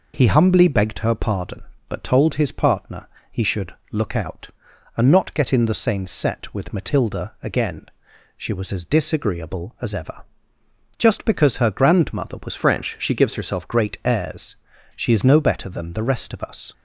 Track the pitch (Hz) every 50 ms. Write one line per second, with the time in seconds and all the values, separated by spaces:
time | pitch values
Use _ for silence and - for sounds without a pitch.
0 | _ _ - - 131 107 92 147 175 185 180 180 180 175 127 117 104 110 - -
1 | - 113 117 - - 113 104 92 90 - - - - - - - _ _ - -
2 | - - - 131 151 160 - - 151 135 - - - 135 104 95 _ - 90 87
3 | - _ _ - _ _ - - 110 - - 107 95 - - _ _ _ - 104
4 | 110 - - 120 92 80 - - - - _ _ _ _ _ _ _ - _ -
5 | 120 131 160 190 - - - - 135 - - 120 117 110 107 - - 127 104 98
6 | 95 92 - - - 117 - _ - - - 104 92 - - 95 - - - 139
7 | 123 107 95 90 87 104 - _ - 113 - 123 117 92 82 78 - - _ _
8 | _ _ _ _ _ _ _ _ - - 104 90 92 - 101 90 82 _ 147 156
9 | 151 - - 147 - 107 90 85 82 80 - 87 82 110 _ _ 123 110 107 87
10 | - - - - - _ _ _ _ _ _ _ _ _ _ _ _ _ - _
11 | - 226 202 - - - 196 - 151 139 - - 123 110 98 - 131 147 180 185
12 | 156 - - 98 92 - - - - - - - - 147 95 - - - - -
13 | - - 123 - 139 127 - - 98 - 104 90 - - - 120 107 104 - -
14 | _ 120 120 101 90 80 80 90 - - - _ _ _ _ - _ - _ -
15 | - - 117 101 120 131 139 156 143 117 92 - - 98 87 - 85 85 85 110
16 | 113 123 127 - - - - - - - - - - - - _